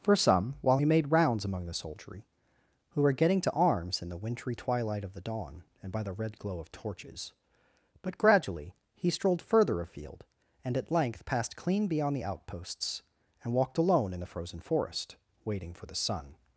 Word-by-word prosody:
For 205 0 +6
some 120 - +4
while 130 0 +5
he 145 - +2
made 160 -1 +4
rounds 155 -11 +4
among 90 -3 -4
the 85 - -8
soldiery, 80 -2 -9 0.7
who 145 - 0
were 145 -1 +6
getting 165 +7 +4
to - - +2
arms 100 - +2
in 85 - -8
the 85 - -8
wintry 120 +5 -5
twilight 115 -5 -2
of 95 -1 -9
the 100 - -12
dawn 110 -5 -8 0.2
and 95 - -9
by 110 +2 -3
the 95 - -6
red 110 +2 -6
glow 95 -5 -6
of 80 - -14
torches; - - -9 0.7
but 185 -1 -6
gradually 100 - +4 0.2
he 175 - 0
strolled 175 +1 +1
further 220 - +4
afield, 85 - -13 0.4
and 130 0 -2
at 130 - -4
length 150 -9 0
passed 125 -2 -2
clean 200 +4 0
beyond 150 -4 0
the 125 - -4
outposts, 95 -2 -5 0.4
and 120 - -3
walked 130 +4 +1
alone 165 - +4
in 90 - -7
the 90 - -8
frozen 85 0 -9
forest, - - -2 0.3
waiting 95 -5 -5
for - - -16
the - - -14
sun. 70 0 -2
120 Hz, 190 wpm, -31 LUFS, -, 0.7 s, For